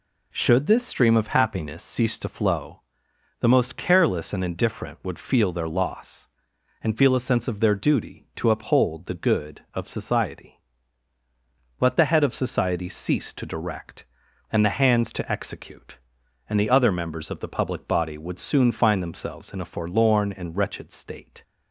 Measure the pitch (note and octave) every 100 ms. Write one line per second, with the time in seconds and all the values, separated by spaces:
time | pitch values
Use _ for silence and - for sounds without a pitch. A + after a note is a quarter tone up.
0 | _ _ _ - - B2 D3 A#3 - -
1 | A#2 A2+ G#2+ - A2 F#2 D2+ D#2 - -
2 | A2+ - - - G2+ E2 D2+ F2 _ _
3 | _ _ _ _ A#2 B2+ A#2+ - - F#3
4 | D3+ F2+ - F#2+ F2+ E2+ A#2 - D2+ D2+
5 | F#2 E2+ - B2 G2 E2+ E2 E2+ F2 C2
6 | - - - _ _ _ _ _ A2+ G#2+
7 | C3+ B2+ - A#2+ - G#2 A2 G2+ D3 C#3
8 | E2 - _ - A2+ A2 - D3 F#2+ D#2+
9 | F2 F2+ B2 G2 D2+ D2+ _ F#2+ F#2 A2
10 | - A#2+ F#2 - - _ _ _ _ _
11 | _ _ _ _ _ _ _ _ B2 -
12 | D3 D#3+ C#3+ - C3 - F#2 F2 F2+ -
13 | - D#3 - - E2+ E2 E2+ - - -
14 | - _ _ _ _ G#2+ G#2+ - C3 A#2+
15 | A#2 - - G#2+ - - - D2 - -
16 | _ _ _ _ _ G#2 A2 C3 B2 F2
17 | E2+ D#2+ - F2 - - G2 F2 - F2
18 | D#2 D2+ E2 F2 - C#3+ B2 A2 A2+ G2+
19 | F2+ - - D#2 - F#2+ F2 - E2+ G2
20 | A2+ G#2+ G2+ F#2+ F2 E2+ G2 - F2+ -
21 | - D2+ - - _ _ _